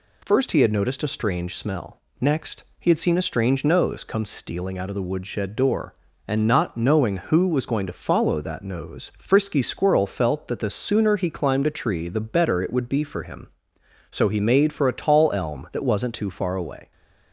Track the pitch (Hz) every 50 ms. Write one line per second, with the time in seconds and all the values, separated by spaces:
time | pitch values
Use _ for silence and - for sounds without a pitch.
0 | _ _ _ _ - - 202 262 254 - - 151 123 107 107 104 101 120 135 -
1 | - - - - - 104 90 87 87 87 - - - 107 98 87 - - - _
2 | _ _ _ _ 135 143 151 156 - - - - - _ _ _ - 175 170 -
3 | - 175 170 180 180 - - 123 113 120 135 131 - 147 165 185 139 80 57 57
4 | - - - 113 107 - - - - - 82 87 90 95 95 92 92 92 98 101
5 | 95 90 95 92 95 - - 104 98 95 107 117 131 135 113 85 - - _ _
6 | _ _ _ _ _ - 104 110 107 110 123 143 175 - - 120 113 131 156 156
7 | 131 107 98 92 - - 156 170 185 185 165 139 - - 120 104 95 90 - -
8 | - - 165 214 240 135 90 76 76 87 78 - - 98 95 82 73 82 69 -
9 | - - _ - - - 190 208 - - - 143 120 - - - 196 202 170 107
10 | 101 - - - 123 117 143 147 - - 123 - - 104 - - - - 208 220
11 | 220 214 208 180 190 160 - - - 135 131 135 139 151 147 - - 120 95 82
12 | 85 87 92 110 110 110 - 165 175 123 95 90 92 - - 127 120 123 139 143
13 | 151 143 - 90 85 82 69 - - - _ _ _ _ _ _ _ _ _ _
14 | _ _ - - 120 98 101 104 101 113 123 139 151 151 - - 143 131 123 -
15 | - - 147 151 160 151 - 98 85 78 73 69 - - - - - 131 110 101
16 | 120 120 113 - 104 98 - - 101 90 92 95 87 73 - - - _ _ _
17 | _ _ _ _ _ _